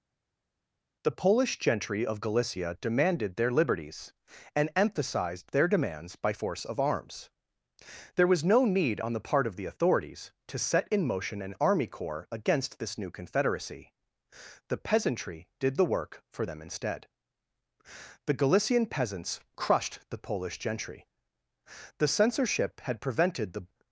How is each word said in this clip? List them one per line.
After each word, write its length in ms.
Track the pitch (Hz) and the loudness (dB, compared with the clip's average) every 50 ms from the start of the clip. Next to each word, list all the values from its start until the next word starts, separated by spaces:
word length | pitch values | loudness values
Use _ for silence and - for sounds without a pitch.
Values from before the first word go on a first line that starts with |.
| _ _ _ _ _ _ _ _ _ _ _ _ _ _ _ _ _ _ _ _ _ | _ _ _ _ _ _ _ _ _ _ _ _ _ _ _ _ _ _ _ _ _
The 60 | 156 | -2
Polish 480 | - - - 185 208 247 262 247 - - | 0 4 4 6 6 6 4 0 -2 0
gentry 460 | - 143 120 104 - - 107 104 117 | 2 2 2 2 0 -2 -2 0 0
of 140 | 123 113 101 | 0 -2 -2
Galicia 580 | 110 110 107 120 120 - - 92 87 85 85 - | -2 2 2 2 0 0 -4 -4 -4 -4 -4 -4
demanded 560 | - 117 113 127 156 185 180 139 110 98 90 | -2 0 2 4 4 2 2 0 -2 -4 0
their 160 | - 117 123 123 | 0 0 2 4
liberties, 580 | 143 165 131 104 85 76 73 - - - - _ _ _ _ - - - - _ | 2 4 4 0 -2 -2 -10 -12 -14 -16 -18 _ _ _ _ -20 -20 -20 -4 _
and 160 | 147 151 156 _ | 0 0 2 _
emphasized 760 | 180 202 220 - - 139 - - 110 90 87 90 92 - - | 2 2 2 0 -2 -4 -2 -2 -2 -2 -2 -4 -8 -10 -2
their 180 | - 139 160 175 | 2 2 4 4
demands 480 | 202 180 135 92 78 76 82 87 - | 4 2 2 0 -4 -8 -10 -14 -10
by 160 | _ - 107 | _ -2 -2
force 340 | 107 - 113 98 87 - - | -2 0 -4 -4 -4 -6 -8
of 160 | - 113 127 | -6 -2 0
arms. 480 | 139 147 127 78 - - - - - _ _ _ _ _ _ _ _ _ _ _ - - - - - - _ | 0 2 0 -2 -4 -10 -16 -18 -18 _ _ _ _ _ _ _ _ _ _ _ -20 -20 -20 -20 -20 -6 _
There 120 | - 180 | 2 6
was 160 | 180 185 156 | 6 4 4
no 220 | 147 180 208 247 269 | 4 4 6 6 6
need 360 | 220 180 190 170 123 104 90 | 4 2 2 2 2 0 -2
on 140 | 101 117 | -2 -4
the 80 | 117 110 | -4 -4
part 280 | - - - 139 131 113 | -2 2 2 2 2 2
of 80 | 92 | -2
the 100 | 95 95 | -4 -6
authorities 680 | 87 - _ 170 180 165 110 78 71 73 - - - _ _ _ | -6 -2 _ 2 4 4 2 0 -4 -14 -16 -18 -18 _ _ _
to 120 | - - - | -10 -8 -6
set 280 | - - - 170 - - | -2 0 0 0 0 0
in 140 | 214 208 170 | 0 0 0
motion 380 | 123 101 92 - - 107 101 | 0 0 -2 -4 -6 -6 -6
an 140 | 98 95 98 _ | -8 -8 -4 _
army 280 | 143 175 202 170 123 101 | 2 2 2 2 0 -4
corps 400 | - - 95 80 76 78 90 _ | -6 -8 -6 -6 -6 -6 -8 _
against 480 | 117 113 - - 170 139 127 - - _ | -10 -2 0 2 2 2 0 -4 -6 _
this 180 | 113 104 - | -8 -6 -4
new 140 | - 101 90 | -6 -6 -6
confederacy, 840 | - - 92 - - 139 139 127 95 76 - - 73 69 - _ _ _ _ _ _ _ _ _ - - - - - - _ _ | -6 -10 -12 -2 -2 0 0 0 -2 -2 -6 -10 -12 -14 -14 _ _ _ _ _ _ _ _ _ -20 -20 -20 -20 -20 -20 _ _
the 100 | 127 120 | -6 -6
peasantry 680 | _ - 208 226 214 170 123 - - 101 85 80 85 _ _ _ | _ 0 0 2 2 0 -2 -2 -6 -10 -10 -12 -14 _ _ _
did 180 | 131 135 135 | -2 0 2
the 80 | 160 185 | 2 2
work 380 | 143 107 87 78 - - - _ _ | 2 2 -2 -2 -6 -12 -20 _ _
for 160 | - - 113 | -6 -6 -6
them 160 | 87 78 78 | -4 -6 -10
instead. 480 | 78 85 - - - 107 90 71 - _ _ _ _ _ _ _ _ _ _ _ _ _ _ _ _ - - - - - - _ _ | -10 -12 -10 -6 -4 -4 -4 -6 -10 _ _ _ _ _ _ _ _ _ _ _ _ _ _ _ _ -20 -20 -18 -18 -20 -20 _ _
The 80 | - 139 | -2 0
Galician 500 | - 139 135 165 208 - - 247 240 233 | 2 4 4 4 4 4 4 2 2 2
peasants 560 | 226 - 151 127 104 101 87 85 - - - _ _ _ | 0 0 -2 -2 -2 -2 -8 -8 -8 -10 -12 _ _ _
crushed 440 | - - - 190 131 - - - - _ _ | -8 2 4 4 4 4 -4 -10 -12 _ _
the 80 | - 107 | -12 -10
Polish 400 | - - 110 92 90 87 - - | -6 -4 -4 -2 -2 -6 -6 -6
gentry. 480 | - 113 110 104 - - 78 - - _ _ _ _ _ _ _ _ _ _ _ _ - - - - - _ _ | -4 -4 -4 -4 -6 -10 -12 -16 -18 _ _ _ _ _ _ _ _ _ _ _ _ -20 -20 -20 -20 -20 _ _
The 100 | 151 143 | 0 0
censorship 720 | - - 208 240 - - 262 - - - 104 92 _ - | 4 4 4 4 4 2 0 0 2 0 -2 -2 _ -8
had 200 | - - 120 107 | -6 -6 -6 -2
prevented 540 | - 139 117 127 170 185 185 - 110 92 87 | -4 -2 2 2 2 2 2 -2 -4 -4 -4
the 100 | 104 92 _ _ _ _ _ | -10 -10 _ _ _ _ _